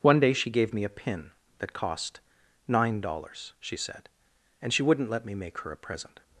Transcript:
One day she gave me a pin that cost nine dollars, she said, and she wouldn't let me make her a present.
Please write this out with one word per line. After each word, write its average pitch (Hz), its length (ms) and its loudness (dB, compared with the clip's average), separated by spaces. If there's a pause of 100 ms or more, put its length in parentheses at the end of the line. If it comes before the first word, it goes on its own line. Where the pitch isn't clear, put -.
One 147 180 8
day 135 140 6
she - 160 -2
gave 113 240 2
me 107 100 -2
a 101 60 -2
pin 82 420 -8 (280)
that - 140 -10
cost - 480 -6 (460)
nine 113 340 2
dollars, 80 580 -10
she - 180 -10
said, - 320 -10 (520)
and 117 120 -4
she - 80 0
wouldn't 139 280 4
let 117 160 -4
me 101 100 -8
make 92 240 -8
her - 120 -10
a 76 60 -10
present. - 440 -12 (200)